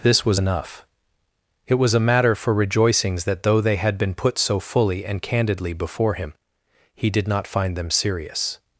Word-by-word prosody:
This 120 -1 +5
was 100 -4 +2
enough; 95 -2 -3 0.8
it 130 - +2
was 125 -3 +3
a 115 - +4
matter 120 -1 +4
for 115 +2 -1
rejoicings 105 -3 +2
that, 95 -2 -3
though 110 +1 +4
they 110 -1 +1
had 105 -1 -1
been 100 -3 -2
put 125 +7 -1
so 100 -2 +2
fully 100 -3 -1
and 100 -3 -5
candidly 105 -8 -2
before 90 +6 -2
him, 90 -4 -9 0.6
he 110 - -1
did 105 0 -1
not 100 -1 -2
find 95 -2 -2
them 85 -1 -6
serious. 85 -1 -1
100 Hz, 185 wpm, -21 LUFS, 95-115 Hz, 0.8 s, This